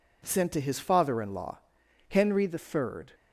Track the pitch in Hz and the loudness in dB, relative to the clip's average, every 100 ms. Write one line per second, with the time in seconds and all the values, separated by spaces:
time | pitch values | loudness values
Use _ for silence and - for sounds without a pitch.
0 | _ _ - 190 175 160 139 131 - 185 | _ _ -4 -2 0 -2 -4 -6 2 4
1 | 143 113 101 95 80 - _ _ _ _ | 4 -2 -4 -8 -8 -12 _ _ _ _
2 | _ 196 208 196 196 160 - 160 117 90 | _ 2 4 2 0 -4 -4 -2 -2 -6
3 | - - _ | -14 -20 _